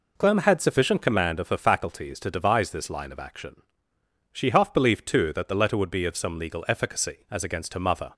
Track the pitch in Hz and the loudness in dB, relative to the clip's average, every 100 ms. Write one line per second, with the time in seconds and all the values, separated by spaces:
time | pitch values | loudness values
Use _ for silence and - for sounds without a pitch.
0 | _ _ 202 208 208 175 - 139 131 101 | _ _ 2 4 4 4 4 2 2 2
1 | - 101 87 82 87 95 - 101 87 - | 2 2 2 -2 -4 0 2 2 0 -8
2 | 71 - 101 87 101 117 95 80 - 76 | -12 -8 -6 0 2 2 0 -6 -8 -8
3 | 71 67 69 - 69 65 _ _ _ _ | -10 -12 -14 -14 -16 -18 _ _ _ _
4 | _ _ _ - 131 170 - - 127 104 | _ _ _ -4 2 4 4 2 2 2
5 | - 135 80 82 - 98 107 107 92 95 | 0 0 0 -4 -4 0 0 0 -2 -2
6 | 87 - 92 82 80 82 - 113 - - | -4 -4 -6 -6 -8 -6 -4 -2 -2 -4
7 | - - _ 104 98 85 - 92 90 87 | -6 -8 _ -8 -6 -8 -8 -4 -2 -2
8 | 69 | -6